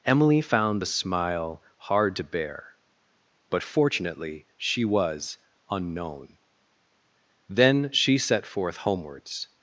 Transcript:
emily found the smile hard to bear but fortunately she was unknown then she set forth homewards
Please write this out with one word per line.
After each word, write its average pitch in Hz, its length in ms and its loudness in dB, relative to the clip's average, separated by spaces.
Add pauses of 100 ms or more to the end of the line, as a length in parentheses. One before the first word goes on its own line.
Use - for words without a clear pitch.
emily 151 380 4
found 107 420 2
the 90 80 -4
smile 87 760 -4 (160)
hard 101 400 0
to 87 80 -6
bear 76 420 -6 (840)
but 90 100 0
fortunately 82 840 -2 (120)
she - 260 -4
was 90 540 0 (320)
unknown 85 680 -6 (1080)
then 135 440 4
she - 260 2
set 113 280 0
forth 90 320 -4
homewards 78 720 -6 (140)